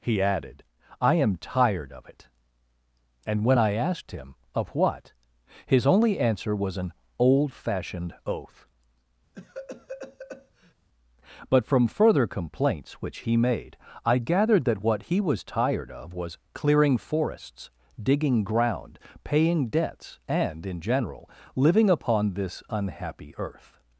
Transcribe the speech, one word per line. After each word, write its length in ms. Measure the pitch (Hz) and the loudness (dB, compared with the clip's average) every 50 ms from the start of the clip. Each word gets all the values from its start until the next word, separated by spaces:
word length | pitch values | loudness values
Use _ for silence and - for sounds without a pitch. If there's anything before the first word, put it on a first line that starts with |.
He 180 | _ 123 110 95 | _ -2 0 2
added, 440 | 95 101 98 85 73 64 65 - - _ _ _ _ _ - _ | 2 0 0 -2 -4 -8 -18 -20 -20 _ _ _ _ _ -6 _
"I 160 | 127 127 156 | 2 2 4
am 200 | 175 139 110 92 | 4 2 2 0
tired 560 | - - - - 131 127 113 101 85 71 67 | -2 -6 -4 2 2 2 2 2 -2 -6 -10
of 160 | 67 67 - | -14 -16 -16
it." 200 | - - - - _ _ _ _ _ _ _ _ _ _ _ _ _ _ _ _ _ _ _ _ | -18 -20 -20 -20 _ _ _ _ _ _ _ _ _ _ _ _ _ _ _ _ _ _ _ _
And 180 | 113 107 104 104 | -4 -2 0 2
when 140 | 120 131 | 2 4
I 160 | 123 110 107 101 | 4 4 2 2
asked 380 | 110 131 170 175 - - - | 0 -2 -2 -4 -6 -8 -12
him, 240 | - 78 65 65 - _ _ _ _ | -12 -12 -12 -14 -18 _ _ _ _
"Of 140 | 117 113 - | -4 -4 -4
what?" 420 | - 139 185 156 85 - _ - _ _ _ _ _ _ _ _ - - - | -2 0 0 0 -2 -4 _ -20 _ _ _ _ _ _ _ _ -20 -20 -2
his 200 | - 135 127 104 | 0 2 2 4
only 320 | 135 165 208 233 226 196 | 4 4 4 4 2 2
answer 380 | - 131 117 107 - - 107 107 | 2 0 0 0 0 -2 -4 -2
was 220 | 101 98 95 87 | -2 -2 -4 -2
an 160 | 95 92 87 - _ _ _ _ - | -4 -6 -6 -8 _ _ _ _ 2
old 320 | 123 127 135 139 147 143 | 4 4 4 4 2 -2
fashioned 640 | - - - 117 104 92 87 - - 87 87 85 - - _ | -6 -8 -4 -4 -2 -2 -4 -6 -6 -6 -6 -6 -8 -8 _
oath. 400 | 107 95 80 71 - _ _ - _ _ _ _ _ _ _ _ _ _ _ _ _ _ - - _ _ 539 - - - - _ _ 523 - 539 - _ _ 539 539 - - _ _ _ _ _ _ _ _ _ _ _ _ _ _ _ _ _ - - - - _ | -6 -6 -6 -8 -14 _ _ -20 _ _ _ _ _ _ _ _ _ _ _ _ _ _ -20 -20 _ _ -16 -14 -14 -16 -16 _ _ -14 -14 -14 -16 _ _ -18 -18 -16 -18 _ _ _ _ _ _ _ _ _ _ _ _ _ _ _ _ _ -20 -20 -20 -2 _
But 160 | 135 127 120 | 2 2 2
from 220 | - 143 127 123 | 2 2 4 4
further 400 | 113 - - 208 226 196 147 120 | 2 2 4 4 6 6 4 2
complaints 760 | 101 - 92 87 - - - 139 139 98 76 69 - - - | 0 -2 -6 -6 -6 -4 -2 0 0 0 -2 -8 -16 -12 -10
which 240 | - 85 - - - | -10 -10 -8 -6 -2
he 100 | 117 117 | 0 2
made 420 | 117 117 123 120 80 62 - - _ - - - - _ | 2 2 2 0 -2 -4 -10 -20 _ -20 -20 -20 -4 _
I 140 | 117 120 123 | 2 2 2
gathered 460 | 117 - 170 185 214 214 226 175 120 | 2 0 0 2 2 4 2 2 2
that 180 | 123 110 98 98 | 0 -2 0 0
what 260 | 113 110 101 - - | 0 0 0 -2 -2
he 100 | 170 196 | -2 0
was 240 | 202 175 127 - - | 0 0 -2 -2 -4
tired 460 | - - 117 120 135 131 85 69 - | -6 -2 -2 0 0 0 -2 -6 -8
of 240 | 64 62 73 85 87 | -12 -12 -12 -10 -8
was 240 | 87 87 87 - _ _ _ _ | -6 -6 -6 -8 _ _ _ _
clearing 460 | - - 147 151 147 147 143 131 117 | -2 0 2 4 4 4 4 2 0
forests, 720 | - - 151 160 151 - 65 - - - _ - - - _ _ _ _ _ - | 0 -4 -2 -2 -2 -4 -6 -10 -16 -20 _ -20 -20 -20 _ _ _ _ _ -4
digging 440 | 104 120 143 147 151 143 127 113 101 | 0 0 2 2 2 2 2 2 0
ground, 560 | 98 107 113 120 120 95 65 55 57 - - - - - - _ | 0 0 0 2 0 -2 -4 -10 -14 -20 -20 -20 -20 -20 -16 _
paying 460 | - 147 151 160 165 175 165 131 110 | -2 0 2 2 2 2 0 0 0
debts, 500 | 113 156 165 101 - _ - - - _ _ | 0 -2 -2 -2 -8 _ -20 -20 -20 _ _
and 400 | - 139 175 156 92 78 82 85 | -4 -2 0 0 -2 -4 -6 -6
in 140 | 98 90 85 | -6 -6 -4
general 460 | 80 101 123 139 117 80 69 60 - _ - - - - _ | -2 -2 -2 -2 -2 -4 -8 -12 -16 _ -20 -20 -20 -8 _
living 340 | 131 135 156 175 214 226 202 | 2 2 4 4 4 4 4
upon 440 | 175 - - - 117 104 107 104 90 | 2 0 2 0 2 2 2 0 0
this 280 | 98 98 90 - - - - | -2 -4 -4 -6 -10 -10 -6
unhappy 680 | 110 104 101 95 - - 90 82 80 - 73 73 - | -4 -4 -4 -4 -6 -6 -8 -10 -8 -10 -16 -14 -10
earth. 420 | - 98 - - - - _ _ _ _ _ _ | -8 -8 -8 -10 -14 -20 _ _ _ _ _ _